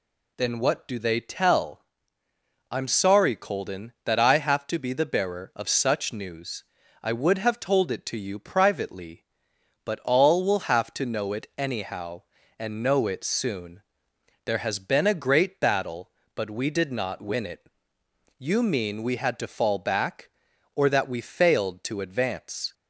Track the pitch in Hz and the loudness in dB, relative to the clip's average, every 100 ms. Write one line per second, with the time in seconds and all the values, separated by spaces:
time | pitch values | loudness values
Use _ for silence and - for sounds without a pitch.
0 | _ _ _ - 123 117 131 156 - 123 | _ _ _ -4 -4 2 0 0 -6 -2
1 | 113 117 - - 185 131 78 - _ _ | 0 0 -2 0 4 4 0 -10 _ _
2 | _ _ _ _ _ _ _ 127 131 - | _ _ _ _ _ _ _ -6 -2 2
3 | 185 202 175 107 - 98 98 95 117 _ | 4 6 4 -2 -6 -6 -6 -8 -10 _
4 | - 110 120 151 147 143 - 165 127 131 | -2 2 4 4 2 -2 -2 -4 -4 -4
5 | 147 120 95 90 92 - 104 - 131 151 | -2 -2 -2 -6 -12 -10 -2 0 2 0
6 | - 110 95 82 87 - _ _ _ _ | -2 -6 -8 -10 -12 -14 _ _ _ _
7 | 113 117 151 190 233 226 - 190 165 110 | -4 0 2 4 2 0 0 2 2 -4
8 | - 113 98 98 - 190 196 160 101 92 | -4 -6 -6 -8 -4 2 2 2 -6 -8
9 | 85 82 _ _ _ _ _ _ - 110 | -12 -14 _ _ _ _ _ _ -6 -6
10 | - 127 143 175 185 202 - 120 - - | 2 6 6 6 2 0 2 0 0 -4
11 | 127 110 101 104 - - 139 117 95 92 | -4 -2 -2 -4 -8 -6 -4 -4 -6 -8
12 | 87 87 _ _ _ _ 110 107 123 139 | -8 -12 _ _ _ _ -6 -2 2 2
13 | 107 92 - - 131 98 87 87 _ _ | 2 -2 -4 -4 -4 -6 -10 -18 _ _
14 | _ _ _ _ - 113 117 101 98 139 | _ _ _ _ -4 -2 -2 -6 0 2
15 | 190 185 127 139 185 _ 123 101 90 82 | 2 0 2 4 2 _ 0 0 -4 -10
16 | 95 _ _ - 107 107 139 151 156 117 | -12 _ _ -8 -6 -2 -2 0 -2 -2
17 | 92 92 104 120 95 82 _ _ _ _ | -4 -4 -4 -4 -4 -12 _ _ _ _
18 | _ _ _ _ 131 214 233 139 107 107 | _ _ _ _ -2 2 2 2 0 -2
19 | 117 120 127 117 113 - 113 101 98 98 | -2 0 -2 -2 -8 0 0 2 0 0
20 | 135 - - _ _ _ _ - 143 135 | -2 -6 -20 _ _ _ _ 0 2 2
21 | 135 123 - - 175 131 98 90 - 101 | 0 -6 -8 2 4 4 0 -6 -8 -6
22 | 92 98 127 90 - - - _ | -4 -2 -2 -4 -10 -12 -12 _